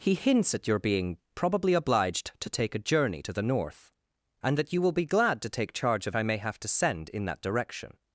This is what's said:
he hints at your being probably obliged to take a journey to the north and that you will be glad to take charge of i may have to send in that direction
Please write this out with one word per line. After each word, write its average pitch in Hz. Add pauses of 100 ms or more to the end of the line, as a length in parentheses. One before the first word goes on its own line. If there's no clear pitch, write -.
he 196
hints 247
at -
your 107
being 95 (180)
probably 185
obliged 110
to -
take -
a 113
journey 113
to 98
the 101
north 110 (500)
and 139
that 151
you 175
will 175
be 175
glad 196
to 110
take 107
charge 113
of 92
i 113
may 110
have 104
to -
send 92
in 101
that 85
direction - (180)